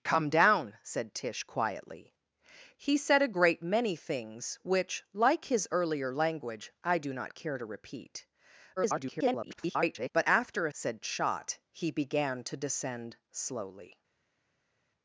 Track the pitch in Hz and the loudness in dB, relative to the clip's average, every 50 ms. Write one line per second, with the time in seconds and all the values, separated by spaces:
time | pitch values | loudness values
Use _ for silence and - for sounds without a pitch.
0 | _ - 165 160 156 147 147 160 180 208 214 175 135 104 98 - _ - - 139 | _ 2 2 2 2 4 6 8 8 8 8 4 2 -4 -10 -14 _ -6 -4 -4
1 | 117 110 _ - - 120 107 - - - - 135 113 107 95 78 - - 82 85 | -4 -4 _ -6 -6 -6 -6 -6 -10 -6 -2 0 0 0 -2 -6 -10 -14 -16 -16
2 | - - _ _ _ _ _ _ _ - - - - - _ _ - - 285 285 | -16 -20 _ _ _ _ _ _ _ -20 -20 -20 -20 -20 _ _ -2 0 0 0
3 | - - 285 277 277 254 196 180 180 170 170 - 165 170 196 226 247 220 170 147 | 4 4 4 4 4 2 4 4 6 6 4 2 -2 0 0 2 2 0 -4 -4
4 | - - 151 127 110 110 110 117 123 - - - _ 180 185 185 180 - - - | -4 -4 -4 -4 -4 -8 -12 -10 -10 -10 -10 -10 _ 0 0 0 2 -2 -6 -10
5 | _ _ - 202 226 262 311 330 - - 269 208 - - 160 180 175 165 156 143 | _ _ -2 2 4 4 4 2 0 0 0 0 0 0 0 0 0 0 0 -2
6 | 131 127 127 143 160 165 160 151 135 120 113 107 - - _ _ - 175 180 170 | -2 -4 0 0 0 0 0 -4 -6 -8 -8 -10 -12 -18 _ _ 0 0 0 0
7 | 143 143 131 127 107 - - - - 160 139 127 120 104 104 - - - - 120 | 0 -2 -4 -4 -6 -8 -10 -8 -6 -4 -4 -4 -4 -8 -8 -12 -10 -12 -12 -12
8 | - - _ - - _ _ _ _ - - - - - _ 185 185 208 175 156 | -14 -14 _ -16 -18 _ _ _ _ -20 -20 -20 -20 -10 _ -2 0 0 0 -2
9 | 127 127 - 160 - - - 123 107 - - - - 170 - 151 170 165 - - | -4 -6 -2 0 2 2 2 0 -4 -8 -8 -6 -6 -2 2 2 0 0 0 -4
10 | 139 - - 165 - - 180 220 247 - - 208 170 151 143 - - 135 113 104 | -6 0 2 2 4 6 4 4 4 0 -4 -2 -2 -2 -4 -2 -4 -4 -4 -4
11 | - - - - 165 131 98 80 - - - - _ _ _ - 175 160 131 156 | -6 -8 -4 0 0 0 0 -2 -6 -8 -10 -10 _ _ _ -4 -4 -2 -2 -2
12 | 143 131 - 143 147 135 127 127 120 - - 143 147 139 - - - 135 123 120 | -4 0 0 2 2 2 -2 -4 -6 -8 -6 -6 -4 -4 -4 -4 -4 -6 -6 -6
13 | 117 117 113 _ _ _ _ - - - 135 113 101 95 92 98 90 - - _ | -8 -10 -12 _ _ _ _ -10 -8 -6 -6 -6 -6 -8 -10 -16 -18 -18 -20 _
14 | _ _ _ _ _ _ _ _ _ _ _ _ _ _ _ _ _ _ _ _ | _ _ _ _ _ _ _ _ _ _ _ _ _ _ _ _ _ _ _ _